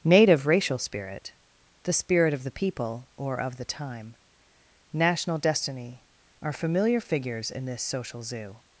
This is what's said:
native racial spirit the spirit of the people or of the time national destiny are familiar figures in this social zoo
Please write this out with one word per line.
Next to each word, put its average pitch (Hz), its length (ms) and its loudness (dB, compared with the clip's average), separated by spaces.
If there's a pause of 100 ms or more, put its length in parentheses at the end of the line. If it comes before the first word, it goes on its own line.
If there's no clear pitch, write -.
native 170 440 8
racial 151 320 2
spirit 98 540 -10 (500)
the 175 100 -2
spirit 165 400 2
of 131 100 -6
the 135 60 -6
people 123 580 -4 (100)
or 139 220 -4
of 123 180 -6
the 123 80 -10
time 117 500 -10 (760)
national 165 460 0
destiny 131 640 -2 (400)
are 156 120 -4
familiar 196 460 2
figures 127 520 -4
in 131 140 -6
this 123 180 -6
social 120 400 -6
zoo 113 380 -10 (200)